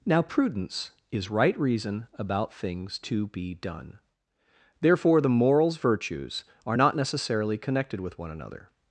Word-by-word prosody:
Now 165 Hz, -3 st, +4 dB
prudence 200 Hz, -, -2 dB, 0.2 s
is 100 Hz, -4 st, -4 dB
right 110 Hz, -, +3 dB
reason 115 Hz, -4 st, -1 dB
about 100 Hz, 0 st, -3 dB
things 95 Hz, 0 st, -7 dB
to 105 Hz, -3 st, -3 dB
be 90 Hz, -3 st, -8 dB
done. 85 Hz, -, -11 dB, 0.8 s
Therefore 165 Hz, 0 st, +6 dB
the 140 Hz, -, +2 dB
morals 140 Hz, +7 st, +5 dB
virtues 105 Hz, -, -2 dB, 0.2 s
are 110 Hz, +2 st, 0 dB
not 140 Hz, +5 st, +5 dB
necessarily 125 Hz, -7 st, -1 dB
connected 135 Hz, -1 st, -3 dB
with 90 Hz, -2 st, -9 dB
one 85 Hz, -1 st, -9 dB
another. 80 Hz, -4 st, -13 dB
115 Hz, 140 wpm, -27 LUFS, 100-145 Hz, 0.8 s, Therefore